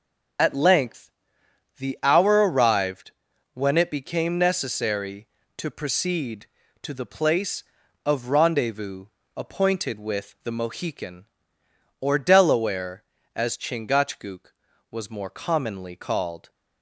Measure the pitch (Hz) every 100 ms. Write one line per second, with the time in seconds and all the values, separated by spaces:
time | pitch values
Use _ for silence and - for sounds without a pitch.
0 | _ _ _ - 156 139 165 175 123 -
1 | - _ _ _ _ _ _ _ 135 -
2 | 139 156 196 208 202 131 117 104 95 92
3 | - _ _ _ _ - 139 156 170 147
4 | - 170 165 175 180 180 127 - 113 104
5 | 98 101 113 _ _ - 156 - 147 -
6 | 185 175 131 104 - _ _ _ - 127
7 | 120 - 156 175 202 - _ _ _ _
8 | - 143 120 143 165 156 120 104 101 95
9 | 98 _ _ - 131 - 190 190 - 107
10 | 107 101 - _ 120 117 117 - 175 -
11 | 95 90 98 _ _ _ _ _ _ _
12 | 139 143 131 190 175 123 110 95 92 90
13 | _ _ _ - 120 - - 120 110 139
14 | 139 - 101 92 _ _ _ _ _ 113
15 | 104 110 98 - - 160 120 98 92 90
16 | - 110 87 82 - _ _ _